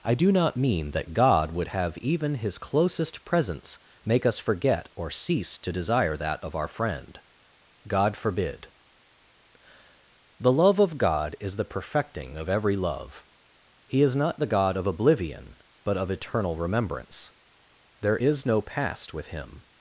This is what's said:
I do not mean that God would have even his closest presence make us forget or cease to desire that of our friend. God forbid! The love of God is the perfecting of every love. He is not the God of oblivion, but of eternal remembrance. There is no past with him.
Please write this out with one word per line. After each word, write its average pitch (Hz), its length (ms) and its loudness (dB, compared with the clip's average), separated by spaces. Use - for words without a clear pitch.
I 117 120 2
do 170 160 6
not 180 260 2
mean 92 340 2
that 78 220 -4
God 85 380 4
would 85 180 -4
have 90 280 -2
even 147 380 -2
his 107 220 -4
closest - 680 -2
presence 101 540 -2
make 120 220 2
us 117 140 4
forget 113 560 0
or 80 160 -4
cease - 480 -2
to 90 140 -4
desire 90 440 0
that 76 260 -4
of 80 140 -8
our 76 120 -2
friend. 95 520 -6
God 101 300 0
forbid! 92 520 -4
The 127 140 4
love 185 260 6
of 170 180 4
God 78 400 0
is 98 200 -6
the 104 80 -2
perfecting 78 720 -6
of 80 100 -6
every 101 300 2
love. 73 480 -4
He 131 160 2
is 135 140 4
not 147 240 0
the 147 60 2
God 98 320 2
of 92 80 -2
oblivion, 95 720 0
but 101 140 0
of 92 120 -2
eternal 95 460 -2
remembrance. 85 760 -4
There 107 180 2
is 135 300 2
no 110 160 4
past - 540 -6
with 76 120 -8
him. - 380 -12